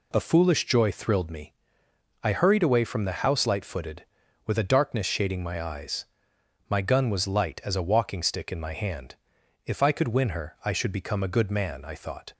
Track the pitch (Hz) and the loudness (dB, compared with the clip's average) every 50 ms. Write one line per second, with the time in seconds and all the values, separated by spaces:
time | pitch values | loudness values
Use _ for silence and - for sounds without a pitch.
0 | _ _ - 110 - - - 165 180 180 160 - - - - 120 110 104 - - | _ _ -2 -2 2 4 4 6 6 6 4 2 0 2 4 4 4 4 0 -2
1 | - - 107 95 87 80 82 76 76 - _ _ _ _ _ _ _ _ _ _ | 0 2 2 2 2 -2 -8 -10 -10 -14 _ _ _ _ _ _ _ _ _ _
2 | _ _ _ _ - 113 101 - - 190 208 214 190 143 123 120 117 - - 113 | _ _ _ _ -2 -2 2 4 4 4 4 4 4 4 4 2 2 0 -2 -2
3 | 101 95 90 - - 127 143 135 - 117 101 101 - - - 92 82 78 78 80 | -2 -2 -2 0 0 0 0 2 2 0 0 0 -2 -6 -6 -6 -6 -6 -10 -12
4 | - _ _ _ _ _ _ _ _ - 104 104 101 92 131 135 147 - - 113 | -16 _ _ _ _ _ _ _ _ -2 0 0 2 4 4 4 4 2 -2 -4
5 | 95 - - - 101 92 95 92 87 85 87 85 82 82 76 71 73 - - - | -2 -2 -2 -2 -2 -2 0 -4 -4 -4 -4 -4 -4 -6 -6 -8 -8 -8 -10 -10
6 | - _ _ _ _ _ _ _ _ _ _ _ _ _ 104 101 95 95 127 135 | -10 _ _ _ _ _ _ _ _ _ _ _ _ _ -2 0 2 2 2 2
7 | 131 120 104 92 - 98 95 104 95 82 78 - - 104 90 95 87 85 104 117 | 4 2 0 0 -2 0 2 0 0 0 -4 -8 -6 -4 -2 -2 0 2 2 2
8 | 110 - - 90 82 - - 92 82 - 90 82 78 78 78 - 107 101 82 69 | 2 0 -6 -4 -4 -4 -4 -4 -6 -6 -6 -6 -6 -6 -6 -4 -4 -4 -4 -6
9 | 64 - - _ _ _ _ _ _ _ _ _ _ - 110 - 139 151 151 - | -10 -14 -20 _ _ _ _ _ _ _ _ _ _ -8 -2 2 2 0 2 0
10 | 160 123 107 131 135 113 82 87 78 - _ _ - 107 95 - - 107 92 98 | -2 0 2 0 0 0 -2 -6 -8 -10 _ _ -4 -4 -2 -2 -2 -2 -4 -4
11 | - - 110 101 98 95 90 117 110 95 104 104 98 85 71 67 69 76 78 - | -4 -2 -2 -2 -2 0 0 0 0 2 0 -2 -2 -2 -6 -8 -10 -12 -12 -10
12 | - - 71 - - - - | -10 -10 -10 -10 -14 -18 -20